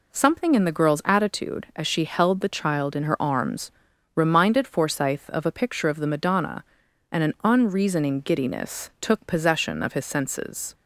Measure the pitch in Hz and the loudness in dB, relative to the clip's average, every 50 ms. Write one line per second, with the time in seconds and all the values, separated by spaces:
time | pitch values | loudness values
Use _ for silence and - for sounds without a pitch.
0 | _ _ _ - - 277 330 - - 339 294 220 190 170 156 - 160 156 151 156 | _ _ _ 2 2 2 2 2 2 4 4 4 4 2 2 2 4 4 4 2
1 | - - 196 202 208 202 - - - - - - - - _ - 156 - - 170 | 2 2 2 2 2 0 -4 -6 -8 -6 -8 -8 -10 -10 _ -8 -6 -4 -2 -2
2 | 160 - - - 175 180 190 190 196 202 - - - 151 147 147 143 143 - 147 | -4 -2 2 2 4 4 4 0 -2 -4 -4 -4 -2 -2 0 0 -2 -2 -2 -2
3 | 151 151 - - - 147 135 127 - 65 - - - - _ _ _ _ _ _ | -2 -2 0 0 0 0 0 0 0 -2 -4 -6 -10 -14 _ _ _ _ _ _
4 | _ _ _ 165 160 160 165 165 180 208 226 269 262 - - 180 160 156 - - | _ _ _ 0 2 4 4 4 4 6 4 2 0 0 0 0 0 0 0 -2
5 | 147 139 139 143 - - - 160 147 165 - - 247 240 - - - 156 147 156 | 0 0 0 -4 -6 -6 -6 -2 -2 -4 -2 -2 -6 -4 -4 -2 -2 -2 -2 0
6 | 151 147 151 147 - 180 190 185 156 - - - - _ _ _ _ _ _ _ | -2 -2 -2 -2 0 0 0 0 0 -2 -6 -12 -14 _ _ _ _ _ _ _
7 | _ _ - - 156 151 - _ - 214 240 254 247 208 180 196 196 202 180 165 | _ _ -2 0 0 0 -2 _ 2 2 4 4 2 2 2 0 0 0 0 0
8 | 147 139 139 135 139 - 170 151 131 123 - 50 50 - - - - - _ _ | 0 0 -2 -2 -2 -2 -2 0 0 -4 -4 -6 -8 -8 -10 -14 -14 -16 _ _
9 | - - 220 - _ - - 160 156 170 160 - - - 156 - - - - 143 | -2 -2 -2 -2 _ -4 -4 0 2 2 2 2 -2 -4 -4 -4 -6 -4 -4 -4
10 | - - - 147 135 - - - - - - - - - - _ _ | -6 -2 -4 -4 -4 -4 -6 -8 -8 -10 -10 -12 -12 -12 -14 _ _